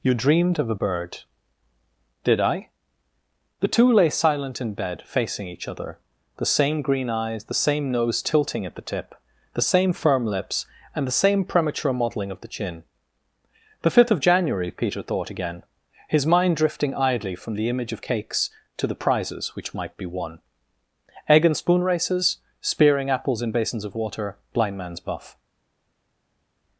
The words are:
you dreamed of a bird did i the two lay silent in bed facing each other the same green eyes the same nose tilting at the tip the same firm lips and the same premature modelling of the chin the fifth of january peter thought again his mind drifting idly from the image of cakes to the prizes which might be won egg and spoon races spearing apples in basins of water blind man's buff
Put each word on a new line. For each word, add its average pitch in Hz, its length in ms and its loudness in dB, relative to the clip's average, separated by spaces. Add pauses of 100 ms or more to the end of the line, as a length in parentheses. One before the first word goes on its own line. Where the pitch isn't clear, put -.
you 127 100 4
dreamed 160 440 2
of 123 120 -2
a 113 100 0
bird 87 400 -4 (1040)
did 110 160 4
i 139 300 0 (920)
the 202 80 0
two 247 240 4
lay 185 180 6
silent 143 500 -2
in 110 140 -4
bed 90 320 -4
facing 104 420 -4
each 85 200 -10
other - 320 -10 (380)
the 117 80 -2
same 147 360 0
green 131 280 0
eyes 113 340 -4
the - 100 -10
same 147 380 -2
nose 120 320 0
tilting 135 420 0
at 87 80 -8
the - 80 -12
tip - 320 -8 (400)
the 120 80 -2
same 185 320 2
firm 131 320 2
lips - 400 -4 (300)
and 143 100 -2
the 127 140 -4
same 196 260 2
premature 156 480 0
modelling 117 380 -2
of 92 100 -8
the - 60 -14
chin 85 360 -8 (1000)
the - 80 2
fifth 240 200 6
of 160 80 2
january 139 520 2
peter 101 320 -4
thought 95 260 -4
again 87 340 -8 (440)
his 143 180 0
mind 175 320 2
drifting 147 380 0
idly 117 400 -2
from 113 180 -8
the 110 160 -2
image 123 240 -4
of - 80 -10
cakes - 500 -4 (280)
to 127 100 -2
the 107 80 -2
prizes 104 600 -2
which - 180 -10
might 90 240 -8
be 98 80 -6
won 85 340 -8 (880)
egg 151 160 6
and 156 140 4
spoon 180 240 4
races 180 560 0 (240)
spearing 143 480 4
apples 123 320 0
in 117 100 -2
basins 113 320 -2
of 101 120 -8
water 107 420 -4 (160)
blind 101 240 0
man's 87 240 -8
buff - 360 -8 (1400)